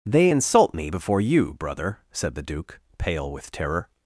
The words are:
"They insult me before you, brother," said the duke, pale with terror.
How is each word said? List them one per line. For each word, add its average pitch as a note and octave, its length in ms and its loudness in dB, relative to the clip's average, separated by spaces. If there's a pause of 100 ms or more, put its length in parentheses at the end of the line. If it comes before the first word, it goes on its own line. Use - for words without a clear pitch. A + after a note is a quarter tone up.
"They D#3+ 260 4
insult D#3 440 4
me D#2 160 -6
before F#2+ 340 0
you, A2 340 2
brother," D2+ 420 -6 (140)
said C2+ 240 -6
the D2 80 -8
duke, D2+ 360 -10 (200)
pale D2+ 320 -4
with C#2 200 -14
terror. D#2+ 380 -4 (180)